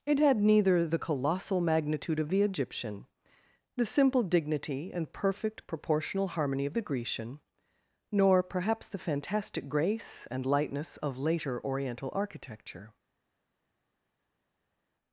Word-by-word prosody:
It 295 0 +3
had 275 -7 +5
neither 195 -5 +5
the 165 0 0
colossal 165 +6 -1
magnitude 160 -1 0
of 155 -1 0
the 195 +3 +3
Egyptian, 125 - -3 0.7
the 240 -2 +2
simple 265 +1 +4
dignity 155 -3 -1
and 165 -3 -4
perfect 205 +3 -2
proportional 160 +5 -1
harmony 140 -4 -1
of 145 - -6
the 230 - 0
Grecian, 125 - -4 0.7
nor 195 -2 +6
perhaps 190 +5 -2
the 195 - -8
fantastic 155 0 -3
grace 170 +11 -2
and 130 +1 -4
lightness 145 +2 -1
of 135 -4 -4
later 150 -4 -1
Oriental 135 -1 -3
architecture. 110 - -7
160 Hz, 120 wpm, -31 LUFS, 140-195 Hz, 0.7 s, nor